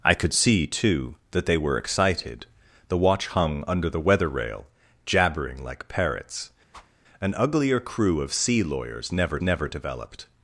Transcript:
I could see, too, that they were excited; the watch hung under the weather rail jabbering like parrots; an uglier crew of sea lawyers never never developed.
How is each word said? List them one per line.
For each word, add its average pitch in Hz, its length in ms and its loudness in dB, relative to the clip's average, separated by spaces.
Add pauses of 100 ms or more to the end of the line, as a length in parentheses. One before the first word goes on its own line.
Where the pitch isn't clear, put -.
I 87 100 8
could 85 200 2
see, 101 340 4
too, 69 480 0 (160)
that 90 140 -2
they 85 120 2
were 73 200 0
excited; 85 680 -2 (440)
the 92 80 0
watch 92 300 2
hung 78 400 0
under 87 220 -2
the 82 100 -4
weather 90 300 4
rail 57 380 -6 (380)
jabbering 76 580 0
like 64 240 -12
parrots; - 640 -4 (720)
an 98 160 -2
uglier 135 440 2
crew 92 400 2
of 69 120 -4
sea 117 300 2
lawyers 60 500 -6
never 87 300 0
never 82 260 0
developed. 65 600 -10 (180)